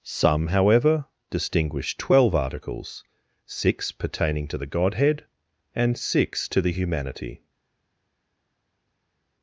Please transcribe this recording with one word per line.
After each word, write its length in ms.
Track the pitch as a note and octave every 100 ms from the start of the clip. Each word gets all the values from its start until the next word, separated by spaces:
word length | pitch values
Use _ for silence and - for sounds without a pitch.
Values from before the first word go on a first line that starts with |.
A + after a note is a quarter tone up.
Some, 440 | - - E2 D2+ D#2+
however, 580 | F#2+ G2 A#2 C#3+ D#3 - _ _
distinguish 680 | F2 - E2+ D#2 C#2+ - -
twelve 380 | - C3+ A#2+
articles, 680 | E2 C2+ C#2 - A#1 - - _ _ _ _
six 460 | _ - F#2 - -
pertaining 560 | - - - D#2 D2+ D2
to 80 | D2
the 100 | C#2
Godhead, 580 | E2+ F#2 F#2 C#3+ D3 _ _ _ _ _
and 220 | - A#2+ A#2+
six 520 | - D#3+ G#2+ - -
to 100 | -
the 120 | F2+
humanity. 760 | F2+ F2+ D#2+ C2+ - A#1+ A#1 _ _ _ _ _ _ _ _ _ _ _ _ _ _ _ _ _ _ _ _